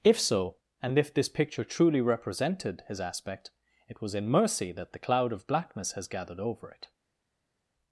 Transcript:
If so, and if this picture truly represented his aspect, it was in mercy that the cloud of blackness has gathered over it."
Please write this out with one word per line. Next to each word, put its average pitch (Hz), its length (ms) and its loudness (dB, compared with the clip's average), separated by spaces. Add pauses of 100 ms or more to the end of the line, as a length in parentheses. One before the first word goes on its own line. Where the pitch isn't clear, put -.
If 220 160 6
so, 95 380 0 (240)
and 131 160 2
if 143 160 2
this 135 160 2
picture 143 340 -2
truly 156 380 4
represented 120 880 -2
his 98 120 -8
aspect, 95 520 -8 (360)
it - 140 -14
was 101 140 -6
in 104 120 -2
mercy 135 440 2
that 87 220 -10
the - 60 -12
cloud 123 320 2
of 98 160 -8
blackness 143 440 -2
has 95 160 -10
gathered 90 320 -8
over 110 320 -6
it." - 160 -20 (1040)